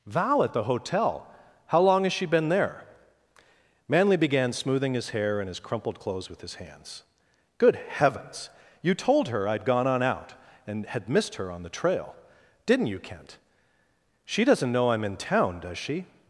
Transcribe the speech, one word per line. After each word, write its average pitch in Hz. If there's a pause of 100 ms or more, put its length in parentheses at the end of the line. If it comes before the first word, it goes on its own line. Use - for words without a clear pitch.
"Val 196
at 120
the 113
hotel? 123 (400)
How 165
long 190
has 185
she 190
been 160
there?" 165 (1000)
Manley 185
began 139
smoothing 135
his 120
hair 104
and 95
his 87
crumpled 113
clothes 92
with 82
his -
hands, 80 (540)
"Good 247
heavens! - (320)
You 175
told 254
her -
I'd 107
gone 123
on 127
out, 107 (340)
and 107
had 107
missed 180
her 95
on 87
the 87
trail, - (500)
didn't 233
you, 95
Kent? - (880)
She -
doesn't 208
know 123
I'm 110
in 101
town, 120
does 87
she? 180 (220)